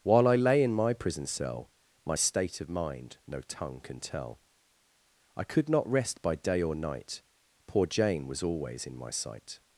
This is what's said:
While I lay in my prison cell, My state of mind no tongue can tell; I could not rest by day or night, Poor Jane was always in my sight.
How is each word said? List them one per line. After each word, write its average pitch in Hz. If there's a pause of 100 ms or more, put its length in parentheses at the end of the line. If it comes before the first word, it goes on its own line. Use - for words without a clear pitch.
While 117
I 123
lay 127
in 120
my 110
prison 76
cell, 62 (360)
My 78
state -
of 73
mind 71 (100)
no 67
tongue 65
can 64
tell; 62 (960)
I -
could 151
not 156
rest 127
by 82
day 90
or 80
night, 78 (460)
Poor 98
Jane 87
was 67
always 71
in 64
my 60
sight. - (180)